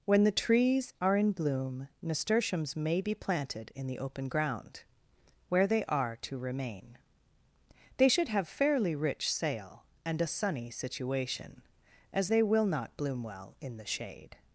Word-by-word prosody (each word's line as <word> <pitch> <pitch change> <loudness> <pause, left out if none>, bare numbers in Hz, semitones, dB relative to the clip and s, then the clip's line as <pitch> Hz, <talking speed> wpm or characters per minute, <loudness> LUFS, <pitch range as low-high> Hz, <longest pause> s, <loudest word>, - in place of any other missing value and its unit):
When 200 0 +7
the 210 - +6
trees 250 +5 +3
are 190 +2 +4
in 210 +1 +4
bloom 135 -6 -2
Nasturtiums 165 - 0
may 160 +3 0
be 210 +2 -1
planted 145 - -4
in 135 -1 -6
the 130 -1 -5
open 135 0 -5
ground 140 -5 -3 0.7
where 185 +2 +5
they 220 0 +2
are 130 -6 0
to 135 +3 -7
remain. 125 -3 -6 1.0
They 265 - +8
should 335 +6 +5
have 200 -5 0
fairly 270 - +2
rich 150 -1 0
sail - - -4 0.2
and 165 0 -2
a 170 - +2
sunny 155 - -2
situation, 130 +1 -4 0.5
as 195 +1 0
they 225 +1 +5
will 220 0 +4
not 150 - -2
bloom 135 -4 -3
well 100 -4 -11
in 130 -6 -8
the 110 -1 -13
shade. - - -6
155 Hz, 155 wpm, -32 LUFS, 130-205 Hz, 1.0 s, They